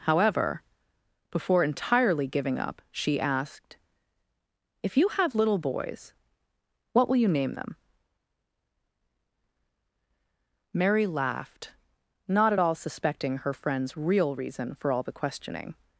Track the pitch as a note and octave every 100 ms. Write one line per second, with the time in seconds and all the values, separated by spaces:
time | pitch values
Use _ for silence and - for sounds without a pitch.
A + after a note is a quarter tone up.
0 | - D#3+ G#3+ D3 E2+ - _ _ _ _
1 | _ _ _ D#3+ - F3+ D3+ D3 - A#3+
2 | A#3+ D3+ C3+ C#3+ C3+ B2+ - - _ -
3 | - D3 C#3+ C3+ C#3+ - _ - _ _
4 | _ _ _ _ _ _ _ _ G3 B3+
5 | G4 - E4+ A3 A3 G3 D3 - - -
6 | - _ _ _ _ _ _ _ _ A#3
7 | - B3+ A3 D3 C3+ - - - _ _
8 | _ _ _ _ _ _ _ _ _ _
9 | _ _ _ _ _ _ _ _ _ _
10 | _ _ _ _ _ _ _ E3+ F#3 G#3+
11 | G#3 D#3 C3 B2 D3 _ - _ _ _
12 | _ _ - G3 A3 G3 E3+ E3 D#3 -
13 | D#3 - C#3 C3+ C#3+ C#3 D3+ C3+ C3 -
14 | D3+ G3+ D3+ C3+ B2+ C3 A#2+ - C#3+ B2
15 | - - C#3+ - - D#2+ - - _